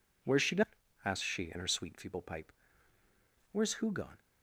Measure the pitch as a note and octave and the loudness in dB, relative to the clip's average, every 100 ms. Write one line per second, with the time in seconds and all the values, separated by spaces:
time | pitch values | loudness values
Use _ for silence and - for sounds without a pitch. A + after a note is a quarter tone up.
0 | _ _ - C#3 - F3+ G#3+ _ _ _ | _ _ 4 4 4 2 0 _ _ _
1 | G2+ G2 - - E2 F2 F#2 - F2+ - | -2 0 -2 -2 -4 -2 0 0 -2 -10
2 | F#2 F2+ - D#2+ D#2 _ _ _ _ _ | -8 -8 -6 -8 -10 _ _ _ _ _
3 | _ _ _ _ _ G3 G#3+ - A3+ E3 | _ _ _ _ _ -2 0 0 -2 -2
4 | C#2 - _ _ | -6 -10 _ _